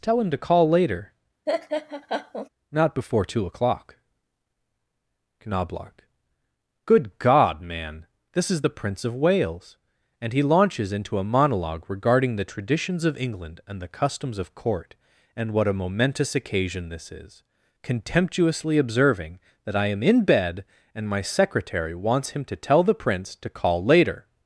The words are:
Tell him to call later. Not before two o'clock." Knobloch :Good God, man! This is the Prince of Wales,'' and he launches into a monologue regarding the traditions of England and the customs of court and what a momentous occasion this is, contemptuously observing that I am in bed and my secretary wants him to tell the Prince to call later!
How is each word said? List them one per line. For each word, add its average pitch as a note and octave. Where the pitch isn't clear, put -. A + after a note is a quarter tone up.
Tell A#3
him G3+
to C#3
call E3+
later. D#3
Not D#3
before A2
two G#2
o'clock." -
Knobloch F#2
:Good E3+
God, A#2+
man! D#2+
This F3
is E3
the C#3+
Prince -
of A#2+
Wales,'' C3+
and A#2
he C#3+
launches C#3+
into G#2
a F#2+
monologue G#2
regarding A#2+
the G2+
traditions D#3
of D#3+
England F2+
and G2+
the F2+
customs C#3
of F#2
court -
and A2+
what G#2+
a G2+
momentous G#2
occasion F#2
this E2
is, -
contemptuously D#3+
observing A2
that G2+
I G2+
am G2+
in A3
bed G2
and G#2+
my G2+
secretary F#2+
wants A2+
him -
to G2+
tell D3+
the G3
Prince F#2
to -
call F2
later! D3